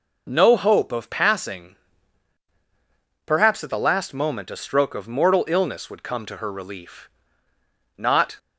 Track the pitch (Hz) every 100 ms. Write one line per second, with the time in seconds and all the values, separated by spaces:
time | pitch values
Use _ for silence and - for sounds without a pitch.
0 | _ _ - 135 208 220 202 196 - 120
1 | - - 180 214 - 92 87 98 _ _
2 | _ _ _ _ _ _ _ _ _ _
3 | _ _ - 156 220 214 143 107 131 190
4 | - 135 156 117 92 101 - 139 139 107
5 | 98 123 175 185 156 175 165 90 - 190
6 | - 123 107 98 107 98 92 98 87 -
7 | - _ _ _ _ _ _ _ _ -
8 | 117 143 - - _